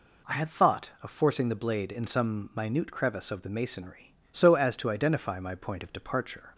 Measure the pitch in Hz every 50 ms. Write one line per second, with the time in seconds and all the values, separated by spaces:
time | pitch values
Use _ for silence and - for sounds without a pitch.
0 | _ _ _ _ _ - 123 135 156 156 - - 190 151 104 - - - - -
1 | - 110 - - 156 147 - - 127 117 113 101 117 117 110 104 98 92 101 117
2 | 117 107 - 131 120 113 110 104 101 - - 113 110 110 117 156 175 - - -
3 | 143 127 107 95 - - 107 95 - 95 101 113 123 - - - 90 90 - -
4 | - - _ _ _ _ - - - 175 170 143 139 127 - - - 117 104 104
5 | 139 156 165 135 - - 92 92 92 92 92 92 - - 101 85 87 90 - -
6 | - - - 131 117 - - - - - -